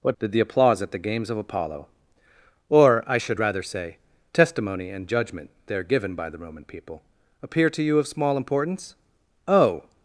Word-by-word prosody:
What? - - -1
Did 110 -2 -5
the 115 - +2
applause 115 -2 +4
at 100 - -8
the 95 - -5
games 110 +4 -5
of 115 - -4
Apollo, 75 -8 -7 0.8
or, 140 -6 +7
I 125 -2 +1
should 115 -1 -4
rather 105 -4 -1
say, 90 -2 -9 0.4
testimony 105 - +1
and 95 -1 -11
judgment 120 +2 -4 0.2
there - - -4
given 100 -9 -1
by 80 -1 -7
the 85 - -14
Roman 80 -3 -16
people, - - -17 0.4
appear 160 +1 +1
to 155 0 -4
you 150 0 +3
of 145 - +1
small 145 -2 -1
importance? 145 +7 -4 0.5
Oh! - - +4
115 Hz, 180 wpm, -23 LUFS, 95-140 Hz, 0.8 s, or